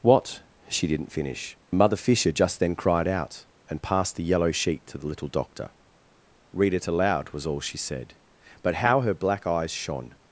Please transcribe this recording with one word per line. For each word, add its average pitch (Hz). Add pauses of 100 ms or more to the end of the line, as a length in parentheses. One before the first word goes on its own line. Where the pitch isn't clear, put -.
What, - (260)
she -
didn't 76
finish; - (160)
Mother 101
Fisher 113
just 87
then 85
cried 85
out, 92 (240)
and 78
passed 95
the 85
yellow 85
sheet -
to -
the 69
little 76
doctor. - (800)
"Read 92
it 90
aloud," 87
was 73
all 73
she -
said. - (460)
But 90
how 123
her 113
black 95
eyes 82
shone! 64 (160)